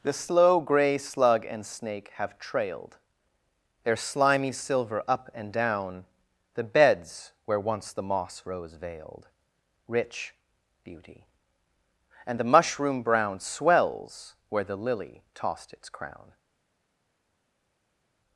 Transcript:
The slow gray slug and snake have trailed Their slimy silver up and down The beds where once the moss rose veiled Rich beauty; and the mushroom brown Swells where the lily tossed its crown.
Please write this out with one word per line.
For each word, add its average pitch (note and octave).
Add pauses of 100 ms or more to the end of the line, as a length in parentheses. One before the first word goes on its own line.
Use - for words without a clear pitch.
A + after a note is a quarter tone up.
The C#3+
slow F3
gray C#3+
slug B2
and A2
snake G#2
have -
trailed E2+ (840)
Their A#2
slimy C#3
silver A#2
up B2+
and G#2+
down G2+ (500)
The A#2
beds A2 (120)
where G#2
once G#2
the -
moss F#2+
rose F2+
veiled E2 (600)
Rich - (500)
beauty; - (1000)
and A#2+
the A#2
mushroom C#3+
brown A2
Swells F#2 (120)
where G#2
the G2
lily G2+ (140)
tossed -
its -
crown. - (2000)